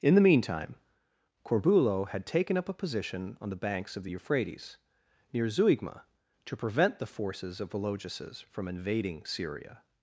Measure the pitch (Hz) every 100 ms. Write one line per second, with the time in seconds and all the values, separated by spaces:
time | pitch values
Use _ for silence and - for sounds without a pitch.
0 | 139 196 196 143 110 80 76 - _ _
1 | _ _ _ _ - 113 147 202 120 95
2 | 98 98 - 165 185 185 - 185 175 113
3 | - 92 95 117 104 95 104 95 90 101
4 | 92 90 - 143 107 - - - _ _
5 | _ _ _ 120 117 113 220 151 87 -
6 | _ _ _ _ - 139 117 113 190 -
7 | 117 - 101 - 92 90 98 104 104 101
8 | 85 - - - - - 92 90 92 113
9 | 98 78 - - 85 73 - 123 _ _